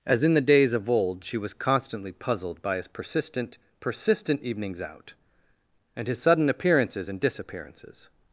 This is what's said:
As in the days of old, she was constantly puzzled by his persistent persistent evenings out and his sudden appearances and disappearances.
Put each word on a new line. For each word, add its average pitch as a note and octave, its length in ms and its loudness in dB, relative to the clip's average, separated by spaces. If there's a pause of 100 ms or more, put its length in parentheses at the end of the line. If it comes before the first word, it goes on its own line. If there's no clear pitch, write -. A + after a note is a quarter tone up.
As B2 180 2
in E3 100 4
the D#3 80 6
days C#3 320 6
of G#2+ 160 -2
old, F#2 340 0
she - 140 -6
was G#2 160 -6
constantly A2+ 580 -2
puzzled F#2 500 -6
by F#2+ 160 -2
his F#2 100 -8
persistent - 680 -6 (220)
persistent - 640 0
evenings G2+ 400 -6
out D2+ 320 -14 (840)
and A#2 120 -6
his B2+ 140 -4
sudden D#3+ 280 4
appearances B2+ 600 2
and G2 100 -8
disappearances. - 880 -6 (240)